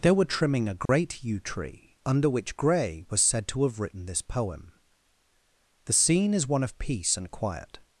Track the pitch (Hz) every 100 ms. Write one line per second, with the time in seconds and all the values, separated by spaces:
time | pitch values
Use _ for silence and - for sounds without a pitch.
0 | 170 190 185 - 151 135 107 92 - 139
1 | 175 - 117 104 - - 73 - _ _
2 | 131 135 147 123 - - 143 175 110 80
3 | 87 104 - 117 104 131 139 107 104 95
4 | 90 87 - 127 104 76 80 _ _ _
5 | _ _ _ _ _ _ _ _ - 117
6 | - 170 208 208 131 143 127 - - 117
7 | - - 90 - 107 85 - - _ _